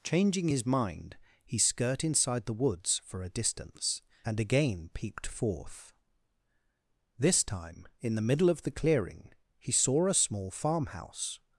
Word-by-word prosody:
Changing 185 0 +2
his 135 -5 0
mind, 95 - -2 0.3
he 115 - -6
skirt 125 - +3
inside 125 -7 +2
the 115 - -4
woods 110 -7 0
for 95 - -10
a 90 - -9
distance, 115 +3 -2 0.2
and 115 0 -4
again 110 - 0
peeped - - -9
forth. - - -7 1.2
This 170 +8 +5
time, 90 -2 -11
in 115 -3 -3
the 110 - -2
middle 145 +11 +4
of 170 - 0
the - - -5
clearing, 140 - -1 0.2
he - - -9
saw 155 +8 +5
a 195 - +2
small 100 - +2
farmhouse. 150 - -4
125 Hz, 145 wpm, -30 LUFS, 100-150 Hz, 1.2 s, This